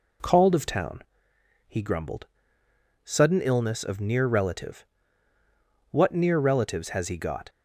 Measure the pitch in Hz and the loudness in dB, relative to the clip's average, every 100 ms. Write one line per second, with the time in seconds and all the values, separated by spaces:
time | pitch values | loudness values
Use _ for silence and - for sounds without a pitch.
0 | _ _ - 175 190 175 - 101 78 - | _ _ 4 6 6 4 -2 -6 -6 -12
1 | - _ _ _ _ _ _ 113 104 85 | -20 _ _ _ _ _ _ -8 -2 -4
2 | 78 - - _ _ _ _ _ _ _ | -4 -10 -12 _ _ _ _ _ _ _
3 | - - 151 185 127 123 113 113 - 98 | -6 4 4 4 2 0 0 -4 -6 -6
4 | 104 123 131 110 95 - - - _ _ | -2 0 2 2 0 -4 -12 -14 _ _
5 | _ _ _ _ _ _ _ _ _ 135 | _ _ _ _ _ _ _ _ _ 0
6 | 185 175 175 165 135 135 110 87 82 98 | 2 2 0 2 2 2 0 -4 -6 -6
7 | 87 85 85 65 - _ | -6 -6 -6 -6 -12 _